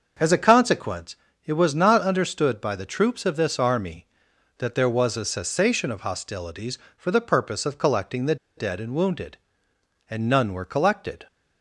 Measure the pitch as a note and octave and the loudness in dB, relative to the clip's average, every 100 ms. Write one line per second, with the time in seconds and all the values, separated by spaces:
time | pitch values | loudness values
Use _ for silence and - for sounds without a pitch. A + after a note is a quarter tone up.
0 | _ _ D#3 F3+ - A#3+ A#3+ F3+ - F2 | _ _ 2 4 8 6 6 0 -2 -8
1 | E2+ - _ _ - D#3 F3 C#3+ F#3+ A3+ | -10 -20 _ _ -6 0 2 4 4 4
2 | F#3 F#3 F3 - C#3 A2 G#2+ G2 F#2+ - | 2 0 -2 0 0 0 -6 -6 -8 0
3 | A3+ A#3+ F#3+ D3+ D#3 - B2 B2 F#2 E2 | 0 0 -4 0 -2 0 0 0 -4 -12
4 | _ _ _ _ _ _ B2 - B2+ A#2 | _ _ _ _ _ _ -4 0 2 2
5 | B2 A2+ G#2 - - - G#3+ A#3 D3+ G#2 | 0 -2 -6 -6 -4 0 0 0 -4 -6
6 | G#2 F#2 - G2 E2+ E2+ A2+ B2+ - _ | -6 -8 -8 -10 -10 -10 -10 -10 -16 _
7 | - A3 A#3 D3 - G#2+ D3 C#3 D#3 A2+ | -2 -2 2 0 0 -6 -6 0 0 0
8 | - B2+ C3+ D#3 _ _ G#2+ F2+ A2+ C#3 | -2 -4 -2 -4 _ _ -6 -4 -6 -2
9 | F#3+ D3+ D2 - _ _ _ _ _ _ | -2 -2 -10 -14 _ _ _ _ _ _
10 | _ A2+ A2+ C3+ A2 F#2 F#2 C#3 F3+ G#3 | _ -4 2 2 2 -4 -4 0 0 0
11 | - - - _ _ _ | -8 -12 -20 _ _ _